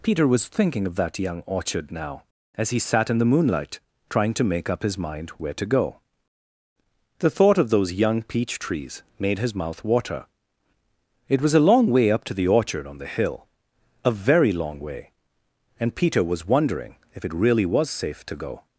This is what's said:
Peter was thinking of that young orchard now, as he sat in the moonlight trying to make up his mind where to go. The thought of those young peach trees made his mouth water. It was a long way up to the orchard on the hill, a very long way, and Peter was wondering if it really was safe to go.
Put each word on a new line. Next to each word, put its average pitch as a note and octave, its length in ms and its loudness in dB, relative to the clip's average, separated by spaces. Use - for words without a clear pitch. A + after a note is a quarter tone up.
Peter E3+ 260 2
was B2 200 2
thinking C3+ 400 0
of F2 80 -6
that F2+ 240 -2
young F2 260 -4
orchard F2+ 460 -6
now, D#2 320 -10
as A2 160 -4
he B2 80 -2
sat A2+ 300 -2
in A#2 100 0
the A#2+ 140 2
moonlight F#2+ 460 0
trying A2 240 0
to C3+ 100 -2
make F2 260 -2
up F2+ 140 -4
his G#2 140 -4
mind D#2+ 340 -8
where D2+ 220 -8
to - 120 -6
go. G#2+ 340 -2
The E3+ 100 4
thought G3 280 6
of C3+ 120 2
those G2+ 240 2
young A2 300 2
peach - 360 -4
trees C#2+ 440 -8
made G2 220 -2
his A2+ 160 -4
mouth E2 300 -6
water. G#2+ 400 -2
It C3+ 120 2
was D3 120 2
a D#3 80 6
long A3 280 6
way A#2+ 220 4
up A2 140 0
to - 80 -8
the F#2 140 0
orchard F#2+ 380 2
on C#2+ 120 -14
the C#2 100 -10
hill, F2 400 -4
a B2+ 80 4
very A#2 400 4
long D#2 280 -4
way, C#2+ 320 -12
and A#2 160 -2
Peter B2+ 300 2
was E2+ 220 -4
wondering G2+ 500 0
if - 120 -10
it D#2+ 100 -6
really A2 320 2
was B2+ 240 0
safe - 360 -8
to D#2+ 100 -10
go. C#2+ 280 -12